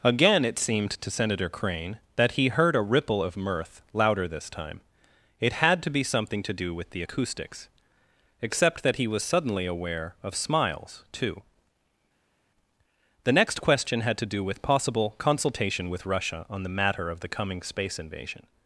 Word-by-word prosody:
Again 135 - +7
it 115 - -2
seemed 105 -3 +1
to - - -6
Senator 100 -5 0
Crane 90 +2 -5 0.2
that 120 0 +5
he 135 -1 +3
heard 160 +6 +4
a - - +4
ripple 110 -2 +2
of 90 - -5
mirth 95 -4 -5
louder 105 -4 +3
this 80 -3 -9
time. - - -10 0.6
It 120 +1 +2
had 165 +2 +5
to 175 - -2
be 140 -1 +2
something 110 -4 -1
to 105 - -4
do 90 -2 -5
with 85 0 -9
the - - -6
acoustics. - - -6 0.7
Except - - +2
that - - +4
he 120 -3 0
was 105 -1 -1
suddenly 115 - +1
aware 85 -1 -5
of - - -7
smiles, - - -1
too. - - -4 1.8
The - - +4
next - - +5
question 120 -2 +3
had 115 -1 0
to 115 - -3
do 100 -1 -3
with 95 +1 -5
possible 115 -6 +1
consultation 115 -11 0
with 90 +1 -7
Russia 95 -4 -2
on 100 -1 -8
the 95 - -6
matter 100 -2 0
of 85 0 -8
the - - -7
coming 95 -4 -5
space 95 +1 -4
invasion. 80 -3 -11
105 Hz, 175 wpm, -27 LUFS, 90-120 Hz, 1.8 s, Again